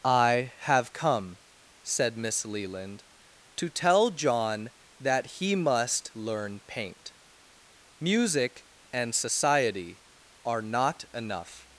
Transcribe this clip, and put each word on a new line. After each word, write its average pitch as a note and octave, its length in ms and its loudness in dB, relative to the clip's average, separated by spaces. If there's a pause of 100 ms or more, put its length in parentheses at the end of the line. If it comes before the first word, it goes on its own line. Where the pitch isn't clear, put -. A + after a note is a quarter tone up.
I B2 560 4
have C3 340 2
come," G#2+ 460 0 (440)
said A#2 340 -2
Miss A2+ 280 -4
Leland, G2 580 -8 (520)
"to F3 140 -4
tell F#3 400 4
John A#2 640 -2 (280)
that C3 280 0 (100)
he G3 180 2
must B2+ 580 0
learn G#2+ 480 -6
paint. - 520 -12 (880)
Music F3 680 0 (280)
and A#2+ 200 -2
society A2+ 880 0 (440)
are A#2 160 -2
not B2 420 -2 (100)
enough. G#2 540 -8 (100)